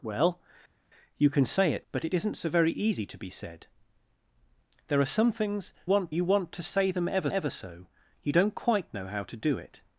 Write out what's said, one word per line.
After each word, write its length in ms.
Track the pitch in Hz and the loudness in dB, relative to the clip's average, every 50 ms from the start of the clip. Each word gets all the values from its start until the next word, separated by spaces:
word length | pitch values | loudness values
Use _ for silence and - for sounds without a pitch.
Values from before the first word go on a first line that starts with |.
| - | -6
"Well; 380 | 110 104 110 147 180 175 _ _ _ - - - _ _ _ _ _ - - _ _ _ | -6 0 2 2 0 0 _ _ _ -20 -20 -20 _ _ _ _ _ -20 -20 _ _ _
you 120 | _ 147 143 | _ 2 4
can 160 | - 147 131 | 4 4 2
say 260 | - - - 196 165 | 2 2 2 2 2
it; 160 | 113 - - _ | 2 -2 -6 _
but 140 | - 131 - | -6 -4 -2
it 80 | 160 - | -2 -2
isn't 220 | 170 180 214 - | 0 0 -2 -4
so 160 | - - 160 | -2 -6 0
very 200 | 151 170 160 165 170 | 2 2 2 2 0
easy 340 | 180 202 220 175 120 104 | 0 0 0 0 0 -4
to 100 | - - | -6 -8
be 140 | 95 98 92 | -10 -10 -10
said. 340 | - - - 85 85 82 - _ _ _ _ _ _ _ _ _ _ _ _ _ _ _ _ _ _ _ _ _ _ _ _ _ | -8 -10 -10 -10 -12 -14 -20 _ _ _ _ _ _ _ _ _ _ _ _ _ _ _ _ _ _ _ _ _ _ _ _ _
There 120 | 147 139 | 2 2
are 140 | 139 - - | 2 2 2
some 180 | - 226 240 214 | 2 2 2 2
things, 400 | - 214 208 208 208 - - _ _ _ | 0 -2 -2 -2 -4 -6 -10 _ _ _
want 280 | - 196 202 190 165 156 | 2 2 2 2 0 -2
you 100 | 170 180 | -2 2
want 280 | 170 196 202 180 165 | 2 2 2 2 -2
to 100 | - - | -8 -10
say 300 | 170 - - 196 196 190 | -8 -2 0 0 0 2
them 160 | 185 185 175 170 | 0 0 -2 0
ever 240 | 175 190 151 143 | 0 0 0 0
ever 240 | - 196 156 139 | -2 0 -2 -4
so, 340 | - - - 92 85 85 90 _ _ _ _ _ _ _ _ | -6 -6 -12 -12 -12 -14 -18 _ _ _ _ _ _ _ _
you 100 | 143 135 | 2 2
don't 220 | 170 196 208 - | 4 2 2 -2
quite 360 | - - 240 226 202 - _ - | -2 0 0 0 0 -2 _ -8
know 120 | 104 95 | -6 -6
how 160 | 95 104 104 98 | -4 -4 -4 -4
to 140 | - - | -6 -10
do 220 | 110 110 156 131 90 | -4 0 0 0 0
it." 240 | 80 - - - _ _ _ | -4 -10 -18 -20 _ _ _